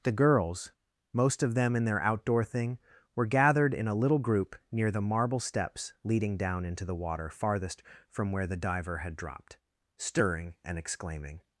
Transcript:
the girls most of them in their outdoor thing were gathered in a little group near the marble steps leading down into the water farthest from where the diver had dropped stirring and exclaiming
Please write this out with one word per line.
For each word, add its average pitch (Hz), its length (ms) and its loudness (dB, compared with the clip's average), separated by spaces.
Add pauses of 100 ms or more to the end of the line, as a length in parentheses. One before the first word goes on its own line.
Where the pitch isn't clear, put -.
the 127 80 2
girls 107 600 2 (420)
most 127 300 2
of 117 120 0
them 123 200 2
in 113 100 2
their 107 160 0
outdoor 113 420 2
thing 120 360 -4 (360)
were 120 100 2
gathered 139 480 4
in 110 140 -2
a 107 80 0
little 139 240 2
group 110 360 0 (160)
near 110 180 2
the 104 120 -2
marble 117 380 0
steps - 540 -6 (100)
leading 107 340 0
down 90 280 -2
into 87 200 -6
the 90 100 -2
water 82 340 -6
farthest 101 540 -4 (260)
from 101 220 -2
where 95 160 0
the 92 80 -4
diver 87 440 -4
had 82 160 -8
dropped - 420 -14 (400)
stirring 85 680 -2
and 87 140 -6
exclaiming 80 640 -8 (180)